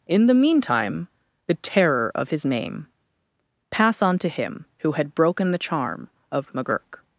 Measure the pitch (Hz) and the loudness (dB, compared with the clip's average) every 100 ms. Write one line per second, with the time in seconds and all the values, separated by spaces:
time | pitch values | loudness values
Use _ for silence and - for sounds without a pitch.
0 | - 190 233 254 294 320 - 120 104 - | 2 4 6 6 6 4 2 0 0 -4
1 | 175 _ _ _ - 170 - 202 175 127 | -10 _ _ _ -4 -4 0 2 2 2
2 | 113 - 135 151 139 123 82 - 151 _ | 0 -4 -4 -4 -2 -2 -4 -10 -16 _
3 | _ _ _ _ _ _ _ - 220 220 | _ _ _ _ _ _ _ 0 0 2
4 | 190 180 170 - 117 - - _ 160 151 | 0 0 -2 -4 -8 -10 -18 _ -4 -2
5 | 147 - 165 180 185 180 - 156 123 - | -4 0 0 2 -2 -2 -4 -4 -4 -8
6 | - _ _ 139 135 139 127 110 _ - | -14 _ _ -8 -6 -8 -4 -6 _ -20
7 | _ | _